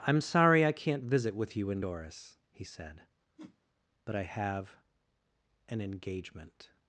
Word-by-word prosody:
"I'm 150 +2 +5
sorry 165 0 +7
I 150 - +5
can't 150 -2 -3
visit 120 -4 +1
with 110 +1 -5
you 100 -2 -3
and 100 -1 -3
Doris," 85 -4 -9
he - - -15
said. - - -15 1.0
"But 110 - -7
I 100 - -2
have 100 0 -6 0.9
an 115 -2 -6
engagement." 95 -2 -11
105 Hz, 140 wpm, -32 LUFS, 95-140 Hz, 1.0 s, sorry